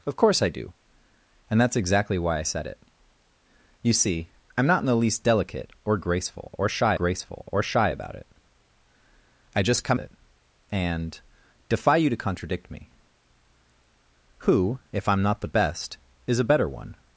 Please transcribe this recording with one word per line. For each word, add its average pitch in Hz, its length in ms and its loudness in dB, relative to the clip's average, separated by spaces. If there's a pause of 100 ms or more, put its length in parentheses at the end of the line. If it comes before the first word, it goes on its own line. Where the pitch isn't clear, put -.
"Of 143 100 -4
course 214 260 4
I 98 80 2
do, 71 240 -8 (760)
and 110 100 2
that's 120 160 2
exactly 98 420 0
why 82 220 0
I 78 40 -6
said 78 220 -6
it. 58 140 -12 (1000)
You 117 120 4
see 82 360 0 (280)
I'm 127 100 2
not 170 140 2
in - 40 -6
the 127 100 2
least 117 280 0
delicate 101 480 0 (140)
or 107 120 2
graceful - 560 -4
or 98 160 -2
shy 107 260 2
graceful - 560 -2
or 101 160 -2
shy 110 260 2
about 52 280 -6
it - 100 -16 (1300)
I 101 60 2
just 117 220 0
come 123 160 0
it - 120 -12 (600)
and 85 480 -2 (500)
defy 143 280 2
you 160 120 2
to 117 80 0
contradict 90 520 -6
me. - 200 -16 (1500)
Who, 117 400 2 (120)
if 104 160 -2
I'm 98 160 2
not 101 180 0
the - 60 -6
best, 82 500 -2 (300)
is 123 120 0
a 127 60 2
better 131 220 2
one?" 65 300 -10 (200)